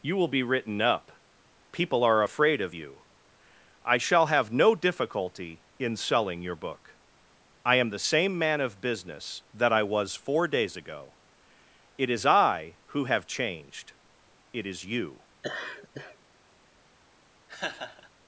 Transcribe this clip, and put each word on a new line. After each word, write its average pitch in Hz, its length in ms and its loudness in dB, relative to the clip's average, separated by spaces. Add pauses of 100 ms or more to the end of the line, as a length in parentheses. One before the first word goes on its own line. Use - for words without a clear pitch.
You 156 140 -2
will 185 120 4
be 131 160 0
written 117 380 -2
up; 110 300 2 (600)
people 139 320 0
are 110 200 6
afraid 135 400 2
of 87 140 -6
you; 76 300 -14 (800)
I 123 140 2
shall 165 300 4
have 135 240 2
no 175 240 6
difficulty 104 880 -4 (160)
in 117 180 -2
selling 101 440 0
your 87 140 -6
book. 80 400 -12 (680)
I 123 120 4
am 120 120 2
the 101 100 -6
same 180 380 0
man 156 240 0
of 104 200 -4
business - 640 -8 (100)
that 113 200 2
I 110 100 4
was 101 320 0
four 160 320 -2
days 120 300 -2
ago. 73 380 -14 (800)
It 131 120 0
is 117 160 -2
I 127 520 4 (100)
who 143 180 -2
have 117 220 0
changed; 82 680 -8 (600)
it 110 140 -6
is 90 180 -10
you. 95 400 -6 (3000)